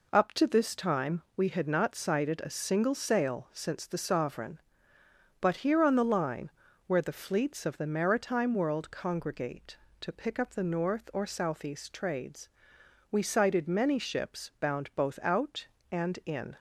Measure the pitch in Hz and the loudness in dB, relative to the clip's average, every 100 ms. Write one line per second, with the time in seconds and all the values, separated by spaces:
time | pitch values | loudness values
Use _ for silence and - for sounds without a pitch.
0 | _ 202 214 - 320 226 220 - 185 139 | _ 4 4 2 4 4 2 -4 0 0
1 | 135 170 _ - 190 170 147 151 226 - | 0 -4 _ -2 0 0 0 2 0 -2
2 | - 151 147 160 151 - - 190 240 277 | 0 0 0 -4 -6 -8 0 2 2 -2
3 | - 220 135 123 - - - 143 - 175 | 0 2 2 -2 -10 -8 -6 -6 -6 -8
4 | - 180 147 - 110 160 _ _ _ _ | 0 0 0 -4 -10 -12 _ _ _ _
5 | _ _ _ _ 185 175 277 320 311 254 | _ _ _ _ 0 2 2 6 6 6
6 | 233 202 147 117 156 _ _ _ - 180 | 4 2 0 -4 -10 _ _ _ 0 2
7 | 156 - - 196 277 - 160 - 151 156 | 2 -8 -2 0 0 -2 -6 -4 -4 0
8 | 175 233 - 247 247 220 160 156 156 - | 2 0 0 -2 0 2 0 0 -6 -6
9 | 185 170 147 - 123 - - - - _ | -2 -2 -4 -6 -8 -8 -16 -20 -20 _
10 | - - 226 226 247 - 180 165 170 220 | -12 -6 -6 -2 -4 -2 0 0 0 -2
11 | - 196 202 - 170 156 151 147 - - | -4 -6 -4 -2 -2 -2 -8 -10 -12 -6
12 | 190 139 135 143 - _ - - - _ | -4 -4 -6 -14 -20 _ -20 -20 -20 _
13 | _ 208 190 233 196 185 160 185 277 269 | _ -2 2 4 4 4 2 2 2 0
14 | - 135 - - - _ 147 143 143 - | -2 -4 -4 -10 -16 _ -2 -2 -4 -2
15 | 139 - 175 185 294 - - _ _ 175 | -2 0 2 2 0 -8 -16 _ _ -2
16 | 175 180 - 143 120 - | -2 -4 -6 -6 -8 -12